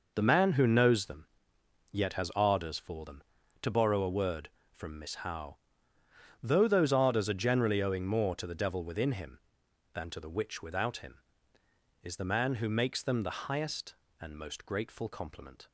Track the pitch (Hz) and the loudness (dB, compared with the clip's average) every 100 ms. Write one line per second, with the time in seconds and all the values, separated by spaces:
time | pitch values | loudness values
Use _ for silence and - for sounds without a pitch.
0 | _ - 107 160 196 139 123 117 123 113 | _ 0 4 6 4 4 6 6 6 4
1 | - 73 - _ _ _ _ _ _ 101 | 0 -12 -16 _ _ _ _ _ _ -2
2 | 95 - 87 101 104 98 82 78 - 80 | -2 -2 -4 2 4 4 0 -8 -8 -10
3 | 78 71 _ _ _ _ - 110 110 101 | -10 -16 _ _ _ _ -2 2 4 4
4 | 95 95 92 82 73 _ _ _ 82 76 | 2 0 0 -2 -10 _ _ _ -12 -10
5 | 76 - 92 82 73 - _ _ _ _ | -12 -10 -8 -8 -10 -16 _ _ _ _
6 | _ - - - 117 165 220 196 147 131 | _ -20 -20 -12 0 4 6 6 4 6
7 | 131 113 101 98 120 127 113 101 98 95 | 4 4 0 0 2 2 4 2 2 0
8 | 92 110 101 85 87 85 98 90 85 85 | 0 0 0 -2 -8 -2 -2 -2 -4 -2
9 | 139 104 69 - _ _ _ _ _ 87 | -2 -2 -8 -14 _ _ _ _ _ -10
10 | 82 82 80 85 107 - 82 92 113 - | -8 -10 -6 -4 -4 -8 -6 -4 -4 -4
11 | 65 - _ _ _ _ _ _ _ _ | -16 -18 _ _ _ _ _ _ _ _
12 | 92 - 92 107 131 120 113 110 131 - | -14 -6 -2 0 0 -2 0 0 0 -2
13 | - 123 92 - - 139 151 - - _ | -2 -2 -2 -6 -4 -4 -4 -8 -12 _
14 | _ _ 80 76 76 - - 101 113 - | _ _ -14 -10 -10 -12 -4 -4 -4 -8
15 | 113 - 85 - 67 65 - | -10 -6 -10 -10 -16 -18 -20